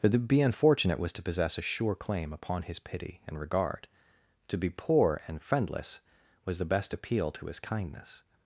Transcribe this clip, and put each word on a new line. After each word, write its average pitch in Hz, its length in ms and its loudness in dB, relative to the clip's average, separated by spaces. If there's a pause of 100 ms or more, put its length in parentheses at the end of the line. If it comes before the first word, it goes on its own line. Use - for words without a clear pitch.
but 104 100 6
To 117 60 4
be 123 240 4
unfortunate 139 560 4
was 85 160 -2
to - 80 -8
possess 85 380 0
a - 20 -6
sure 107 320 -2
claim 82 400 -4
upon 90 300 -4
his - 160 -8
pity - 480 -10
and 78 120 -8
regard; 85 480 -2 (600)
to 101 100 -2
be 87 120 0
poor 98 580 2
and 78 140 -8
friendless - 580 -2 (440)
was 90 140 -2
the 90 80 -2
best 95 260 0
appeal 80 420 -2
to - 120 -12
his 80 140 -6
kindness. - 640 -8 (220)